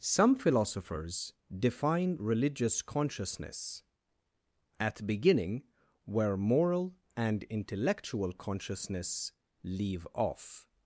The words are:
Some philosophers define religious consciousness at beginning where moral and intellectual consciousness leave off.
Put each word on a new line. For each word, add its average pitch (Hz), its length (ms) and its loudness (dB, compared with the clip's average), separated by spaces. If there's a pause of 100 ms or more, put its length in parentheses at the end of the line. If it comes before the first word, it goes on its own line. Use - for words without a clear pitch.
Some 233 320 6
philosophers 104 960 0 (240)
define 156 640 2
religious 117 640 0
consciousness - 1000 -6 (960)
at 110 260 -2
beginning 107 600 2 (400)
where 104 300 2
moral 175 600 2 (200)
and 110 280 0
intellectual 104 920 -4
consciousness - 1000 -6 (320)
leave 92 520 -4
off. - 520 -4 (180)